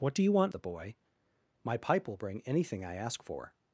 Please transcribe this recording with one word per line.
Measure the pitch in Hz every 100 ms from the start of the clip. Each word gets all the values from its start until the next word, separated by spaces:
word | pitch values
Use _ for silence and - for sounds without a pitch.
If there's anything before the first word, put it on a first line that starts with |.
"What | 135
do | 135
you | 196
want | 202 190
the | 87
boy. | 90 85 95 - _ _ _ _ _ _
"My | 120 117
pipe | - 185 -
will |
bring | 98 98 101
anything | - 151 170 101
I | 92
ask | 90 117 -
for." | - 71 60 _ _